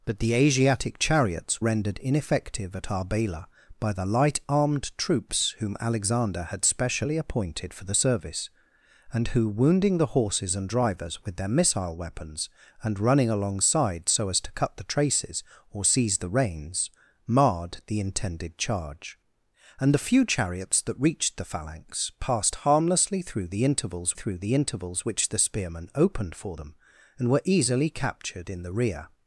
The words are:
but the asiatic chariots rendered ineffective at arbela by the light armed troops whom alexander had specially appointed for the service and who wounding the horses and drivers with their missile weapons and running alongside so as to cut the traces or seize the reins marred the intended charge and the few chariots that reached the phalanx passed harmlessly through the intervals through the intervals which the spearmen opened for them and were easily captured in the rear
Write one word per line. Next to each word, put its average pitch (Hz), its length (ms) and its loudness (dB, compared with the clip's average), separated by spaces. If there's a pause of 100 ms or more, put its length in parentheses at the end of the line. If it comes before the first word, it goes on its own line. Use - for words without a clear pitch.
but 110 140 -4
the 113 140 2
asiatic 131 640 4
chariots 110 640 2
rendered 110 380 0
ineffective 131 760 -2
at 95 160 -6
arbela 95 560 -2 (320)
by 107 140 0
the 95 120 -2
light 113 440 2
armed 147 480 0
troops - 640 0
whom 104 200 -4
alexander 107 680 0
had - 200 -6
specially 143 520 0
appointed 95 560 -4
for - 120 -16
the 98 100 -4
service 95 540 0 (640)
and 117 160 2
who 113 180 4
wounding 175 500 4
the 160 160 2
horses 101 420 0
and 98 140 -4
drivers 101 540 -2
with 90 140 -8
their 98 120 -4
missile 104 460 0
weapons 82 540 -10 (340)
and 107 160 -2
running 123 300 4
alongside 101 800 0
so 104 200 0
as 90 120 -2
to - 120 -10
cut - 240 -4
the - 60 -12
traces - 600 -2 (280)
or 101 140 -6
seize 113 320 2
the 90 120 -4
reins 90 640 -2 (360)
marred 110 500 2 (100)
the 107 140 -2
intended 90 560 -4
charge 80 600 -6 (600)
and 143 160 6
the 135 100 0
few 254 200 6
chariots 92 560 -2
that - 180 -6
reached - 380 0
the - 80 -6
phalanx 80 760 -8
passed - 380 0 (100)
harmlessly 165 540 4
through 101 260 -4
the 101 160 0
intervals 90 540 0
through 98 260 -6
the 101 160 -2
intervals 92 540 -2
which - 240 -2
the 110 100 -2
spearmen 85 560 -4
opened 131 400 2
for 87 220 -10
them 73 200 -14 (440)
and 123 100 0
were 139 160 4
easily 147 460 2
captured - 580 -6
in 87 140 -8
the 90 100 -8
rear 101 360 -2 (180)